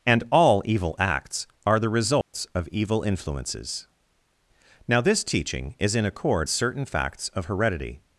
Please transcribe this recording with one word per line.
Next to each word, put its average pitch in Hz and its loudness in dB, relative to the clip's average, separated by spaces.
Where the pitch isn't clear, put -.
And 117 4
all 143 6
evil 95 0
acts 87 -2
are 110 4
the 110 0
results 117 -2
of 87 -2
evil 107 0
influences. 69 -6
Now 123 4
this 190 2
teaching 67 -4
is 104 0
in 110 2
accord 95 -2
certain 127 -2
facts - -6
of 90 -6
heredity. 87 -2